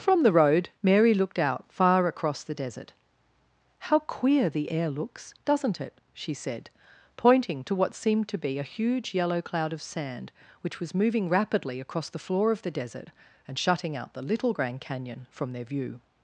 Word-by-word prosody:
From 380 Hz, -4 st, +5 dB
the 225 Hz, -, +7 dB
road, 160 Hz, +1 st, +6 dB
Mary 210 Hz, +4 st, +7 dB
looked 190 Hz, -2 st, 0 dB
out 145 Hz, -6 st, -1 dB
far 185 Hz, -1 st, +5 dB
across 155 Hz, -3 st, -3 dB
the 155 Hz, -, -7 dB
desert. 130 Hz, -5 st, -8 dB, 0.8 s
"How 305 Hz, -, +3 dB
queer 280 Hz, -, +2 dB
the 150 Hz, 0 st, -3 dB
air 165 Hz, 0 st, 0 dB
looks, 150 Hz, -, -8 dB
doesn't 285 Hz, -, +1 dB
it?" -, -, -8 dB, 0.2 s
she -, -, -6 dB
said, -, -, -8 dB, 0.5 s
pointing 240 Hz, -, +5 dB
to 195 Hz, -, -1 dB
what 190 Hz, 0 st, +1 dB
seemed 220 Hz, -1 st, +1 dB
to 200 Hz, -2 st, -4 dB
be 140 Hz, -3 st, -3 dB
a 140 Hz, -2 st, -7 dB
huge 235 Hz, +1 st, -1 dB
yellow 175 Hz, -1 st, 0 dB
cloud 160 Hz, -2 st, -3 dB
of 160 Hz, -, -8 dB
sand 135 Hz, -, -8 dB, 0.3 s
which -, -, -6 dB
was 175 Hz, -1 st, -7 dB
moving 215 Hz, -1 st, +2 dB
rapidly 185 Hz, -, 0 dB
across 150 Hz, +4 st, -6 dB
the 165 Hz, -, -10 dB
floor 195 Hz, +4 st, +2 dB
of 225 Hz, -1 st, -3 dB
the 180 Hz, -, -4 dB
desert 120 Hz, -6 st, -8 dB, 0.4 s
and 135 Hz, 0 st, -5 dB
shutting 175 Hz, -4 st, +1 dB
out 120 Hz, -, -9 dB
the 130 Hz, -, -8 dB
Little 230 Hz, -, 0 dB
Grand 130 Hz, -, -3 dB
Canyon 130 Hz, -3 st, -9 dB
from 140 Hz, -4 st, -6 dB
their 120 Hz, -1 st, -8 dB
view. 130 Hz, -2 st, -6 dB
175 Hz, 190 wpm, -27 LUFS, 140-215 Hz, 0.8 s, the